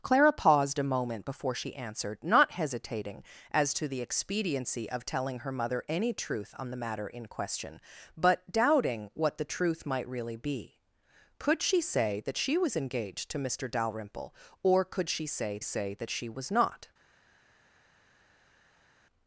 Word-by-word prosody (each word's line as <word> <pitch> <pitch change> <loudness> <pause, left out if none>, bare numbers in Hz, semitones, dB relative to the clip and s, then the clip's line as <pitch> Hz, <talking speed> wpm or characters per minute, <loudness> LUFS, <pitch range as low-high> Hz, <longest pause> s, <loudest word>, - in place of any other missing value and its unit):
Clara 285 +4 +7
paused 145 - +5
a - - +2
moment 125 -6 -2
before 135 -1 -3
she - - -5
answered, 110 -4 -6
not - - +7
hesitating 120 - -5 0.3
as 145 -2 +4
to 155 - 0
the 135 -3 -5
expediency 135 - -1
of 125 0 -5
telling 130 -1 -3
her 135 +2 -6
mother 125 -1 -2
any 185 +10 0
truth 105 - -5
on 130 -2 -7
the 125 - -7
matter 110 -4 -4
in 120 +2 -11
question, - - -5 0.4
but 180 +2 +4
doubting 225 - +3
what 155 -2 0
the 150 - -3
truth 165 +1 -1
might 130 -3 -2
really 120 -2 -5
be. 140 +4 -6 0.6
Could 310 +3 +2
she 370 -3 +4
say 105 - +1
that 135 0 -4
she 290 - +2
was 355 - +1
engaged 125 - -3
to 150 - -3
Mister 130 0 -2
Dalrymple, 110 -3 -4 0.3
or 185 0 +6
could 180 -2 -3
she 155 - 0
say 105 -7 -2
say 100 -1 -3
that 115 +2 -8
she 120 - -3
was 130 +6 -7
not? 235 +3 +2
130 Hz, 160 wpm, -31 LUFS, 115-165 Hz, 0.6 s, Clara